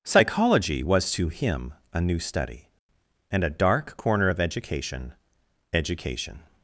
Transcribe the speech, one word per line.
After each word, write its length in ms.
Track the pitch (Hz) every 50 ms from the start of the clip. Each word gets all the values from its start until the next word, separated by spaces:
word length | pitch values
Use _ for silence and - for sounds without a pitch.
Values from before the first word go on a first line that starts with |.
| _
Psychology 800 | - - 202 180 - - 196 220 247 220 127 90 87 76 64
was 300 | 67 80 95 92 90 -
to 160 | - - 90 82
him 460 | 78 - 143 117 80 64 62 65 - _ _ _
a 80 | - 85
new 180 | 87 87 87 82
study, 520 | - - - 87 67 - 57 - _ _ _ _ _ _ _ _ _ _ _ _ _ _
and 120 | - 92 82
a 60 | 78
dark 480 | 71 - 95 92 107 147 147 - -
corner 320 | - - 117 107 101 98
of 140 | 95 87 90
education 720 | 87 82 - 117 - - - 69 - - - 65 64 62 - _ _ _ _ _ _ _ _ _ _ _ -
education. 720 | 82 82 - 87 - - 71 62 - - - - 71 - _ _ _